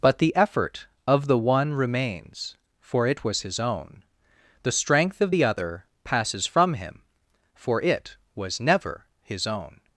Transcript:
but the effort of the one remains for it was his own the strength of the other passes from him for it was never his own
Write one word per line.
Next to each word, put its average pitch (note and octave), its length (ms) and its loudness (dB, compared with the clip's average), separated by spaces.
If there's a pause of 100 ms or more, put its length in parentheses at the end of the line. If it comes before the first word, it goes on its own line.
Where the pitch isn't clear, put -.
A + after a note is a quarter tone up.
but C3 160 4
the D#3+ 180 2
effort - 520 0 (180)
of C#3 220 2
the C3 100 4
one C3 360 2
remains B2 800 -6 (240)
for A#2+ 260 0
it C#3+ 180 -2
was G#2 180 -2
his F#2+ 180 -8
own A2+ 420 -6 (640)
the B2+ 80 0
strength D#3+ 500 0
of F#3+ 100 2
the F3 140 2
other F#2 420 -2 (180)
passes A2 420 -2
from F3 300 4
him F2 260 -12 (520)
for - 280 -2
it - 340 -2 (200)
was F#2+ 240 -6
never D3 460 0 (180)
his G2 240 -8
own G2 340 -8 (160)